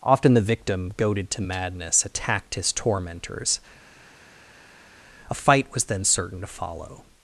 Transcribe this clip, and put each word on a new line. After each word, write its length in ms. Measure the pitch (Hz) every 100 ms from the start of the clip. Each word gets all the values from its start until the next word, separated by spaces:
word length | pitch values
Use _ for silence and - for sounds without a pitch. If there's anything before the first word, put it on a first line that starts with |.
Often 300 | 123 135 143
the 80 | 120
victim, 520 | 101 117 - 95 90 -
goaded 320 | 107 101 92
to 120 | -
madness, 640 | 92 92 92 90 82 - -
attacked 480 | - - 104 -
his 180 | - -
tormentors; 880 | - 117 98 90 85 - - - - - - - - - - - - - - - - - - - - -
a 40 |
fight 380 | - - 139 -
was 120 | 127
then 200 | - 101
certain 380 | 98 - 92 90
to 40 | -
follow. 600 | - 85 82 78 - - _